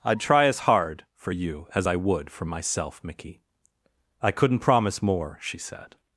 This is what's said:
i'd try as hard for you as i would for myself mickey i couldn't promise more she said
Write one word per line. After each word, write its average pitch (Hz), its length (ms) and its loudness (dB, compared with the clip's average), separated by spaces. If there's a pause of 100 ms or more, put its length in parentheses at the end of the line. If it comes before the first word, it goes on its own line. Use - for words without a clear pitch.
i'd 113 160 0
try 147 260 4
as 135 140 2
hard 85 460 2 (100)
for - 160 -6
you 87 440 -4
as 92 140 0
i 90 100 2
would 90 340 0
for - 140 -10
myself 80 580 -6
mickey - 380 -14 (840)
i 107 80 4
couldn't 127 300 2
promise 113 420 2
more 85 380 -2
she - 180 -10
said - 380 -16 (200)